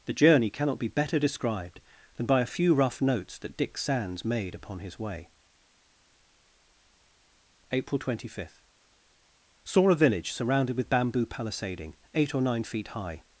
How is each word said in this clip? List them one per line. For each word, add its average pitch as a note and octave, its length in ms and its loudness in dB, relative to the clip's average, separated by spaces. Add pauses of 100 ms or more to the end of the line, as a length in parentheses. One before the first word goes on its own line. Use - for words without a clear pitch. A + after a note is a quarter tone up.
The - 80 -4
journey C#3 360 8
cannot C#3+ 300 -2
be A#2+ 80 -2
better D3 320 0
described A2 640 -2 (360)
than B2 80 -4
by C3 160 4
a B2 140 -4
few F3 180 4
rough C3+ 280 2
notes C3 380 0
that - 180 -10
Dick - 200 -4
Sands G2+ 480 -4
made A2 300 -2
upon F#2+ 240 -10
his F#2 180 -10
way. F2+ 320 -8 (2500)
April C3 280 -2
twenty A#2+ 320 -4
fifth. - 300 -12 (1040)
Saw F#3+ 280 4
a F3 40 6
village A#2+ 380 2
surrounded B2+ 420 0
with B2 140 -2
bamboo B2 380 2
palisading, F#2 680 -8 (220)
eight D3+ 180 2
or C3+ 80 0
nine A#2+ 220 0
feet A2 260 -6
high. F2 320 -8 (180)